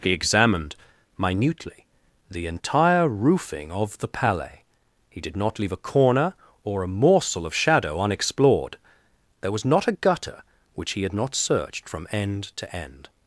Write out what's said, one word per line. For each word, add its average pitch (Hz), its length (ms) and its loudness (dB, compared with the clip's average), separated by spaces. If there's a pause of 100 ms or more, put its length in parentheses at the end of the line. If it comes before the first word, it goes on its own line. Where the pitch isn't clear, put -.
He 95 100 0
examined, 92 640 2 (420)
minutely, 98 680 -2 (440)
the 87 180 -6
entire 165 600 2
roofing 104 640 0
of 104 280 -4
the 110 80 -6
Palais; 90 560 -2 (440)
he - 140 -14
did 78 160 -8
not 104 220 -2
leave 98 120 -2
a 92 60 -6
corner 139 560 2 (300)
or 101 180 -4
a 90 60 -4
morsel 104 580 2
of 80 80 -6
shadow 90 460 2
unexplored; 101 760 2 (640)
there 95 100 -4
was 107 140 -6
not 156 220 2
a 240 40 0
gutter - 520 -2 (320)
which - 160 -6
he 98 120 -4
had 95 100 -4
not 113 220 -4
searched - 540 -2
from 85 220 -8
end 101 320 -2 (120)
to - 200 -12
end. 67 320 -12 (200)